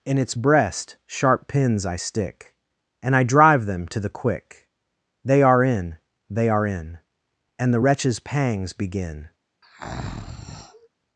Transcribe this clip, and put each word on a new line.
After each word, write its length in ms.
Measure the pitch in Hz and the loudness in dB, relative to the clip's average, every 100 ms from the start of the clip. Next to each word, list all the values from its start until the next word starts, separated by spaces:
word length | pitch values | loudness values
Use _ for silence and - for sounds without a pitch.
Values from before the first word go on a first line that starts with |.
In 140 | - 135 | -2 -2
its 160 | 127 | -2
breast 640 | 117 127 151 104 - - - _ | -2 4 4 2 -4 -14 -20 _
sharp 420 | - 135 127 - | -2 2 2 0
pins 360 | 143 131 107 | 0 2 0
I 120 | 92 | -2
stick, 580 | 87 - 110 85 - - _ _ _ _ _ | -6 -6 -6 -6 -8 -20 _ _ _ _ _
And 160 | 120 135 | 0 2
I 60 | |
drive 420 | 123 139 156 143 | 4 6 6 6
them 220 | 104 90 87 | 0 -6 -6
to 120 | 113 | -6
the 100 | 101 | -6
quick. 580 | - 120 87 _ - _ _ _ _ _ _ | -4 -4 -4 _ -20 _ _ _ _ _ _
They 160 | 120 139 | 0 4
are 220 | 131 127 | 6 4
in 340 | 131 113 87 80 _ _ _ | 2 0 -4 -12 _ _ _
they 220 | 104 113 | -2 0
are 160 | 107 104 | 0 0
in 320 | 92 80 82 _ _ _ _ _ - | -4 -8 -16 _ _ _ _ _ -4
And 140 | 127 | 0
the 80 | 120 | 2
wretch's 400 | 131 139 135 113 | 2 2 -2 -4
pangs 540 | - 147 131 104 90 | -6 -4 -2 -4 -6
begin. 560 | - 98 98 87 76 76 _ _ _ _ _ - - - 50 - - - - - 453 466 _ _ | -8 -6 -6 -8 -12 -18 _ _ _ _ _ -12 -10 -10 -12 -16 -18 -18 -20 -20 -20 _ _ _